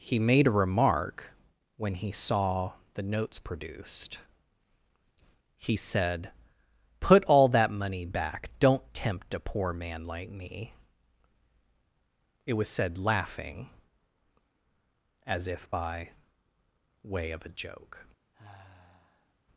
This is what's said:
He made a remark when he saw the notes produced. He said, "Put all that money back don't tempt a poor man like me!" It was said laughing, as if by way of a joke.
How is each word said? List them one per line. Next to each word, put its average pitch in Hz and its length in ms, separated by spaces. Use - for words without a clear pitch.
He - 140
made 127 300
a 120 40
remark 95 840
when 104 160
he 95 180
saw 95 640
the 101 80
notes 107 340
produced. - 800
He - 220
said, 87 540
"Put 196 260
all 139 240
that 113 200
money 98 360
back 87 440
don't 135 360
tempt 95 400
a 90 40
poor 92 340
man 85 320
like 85 260
me!" 95 420
It 127 60
was 107 140
said 90 300
laughing, 95 720
as 90 200
if 87 240
by 85 440
way 85 300
of 80 120
a 82 80
joke. - 540